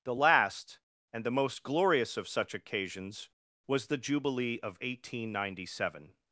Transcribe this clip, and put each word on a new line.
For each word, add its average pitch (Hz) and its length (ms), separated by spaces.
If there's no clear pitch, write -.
The 123 120
last 131 640
and 113 140
the 120 120
most 135 240
glorious 151 540
of 101 120
such - 260
occasions 98 760
was 135 200
the 147 100
Jubilee 127 640
of 95 160
eighteen 120 540
ninety 98 420
seven. 78 420